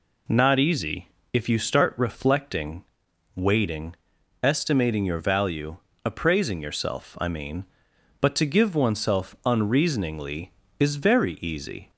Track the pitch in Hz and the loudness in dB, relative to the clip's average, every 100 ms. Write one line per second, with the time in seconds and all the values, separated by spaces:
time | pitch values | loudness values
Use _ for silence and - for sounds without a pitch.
0 | _ _ - 117 131 135 147 151 78 82 | _ _ 0 2 4 4 2 0 -4 -8
1 | - _ _ 120 117 113 - 147 170 - | -10 _ _ -2 0 0 2 2 2 0
2 | 117 - 135 143 - 82 76 85 _ _ | -4 0 2 2 0 -6 -6 -10 _ _
3 | _ _ _ - 95 110 95 78 80 - | _ _ _ -2 2 2 0 -4 -8 -12
4 | _ _ _ _ 135 151 - 139 123 107 | _ _ _ _ -2 -2 0 2 2 0
5 | 95 82 87 98 101 80 76 87 _ _ | 0 0 0 0 0 -2 -8 -12 _ _
6 | 120 - 160 190 156 85 73 - - 65 | -8 -2 0 0 0 -4 -6 -6 -6 -6
7 | - - 87 80 71 85 - _ _ _ | -12 -6 -4 -4 -6 -8 -10 _ _ _
8 | _ _ 139 - 147 165 226 160 123 107 | _ _ -2 0 0 2 2 2 0 0
9 | - 95 90 - 123 117 104 131 170 131 | 0 -2 -2 -6 0 2 2 2 2 0
10 | 82 78 71 76 87 _ _ _ 147 143 | -4 -6 -6 -8 -10 _ _ _ 0 2
11 | 196 247 214 - 85 78 69 50 - | 2 4 2 -2 -6 -6 -8 -12 -14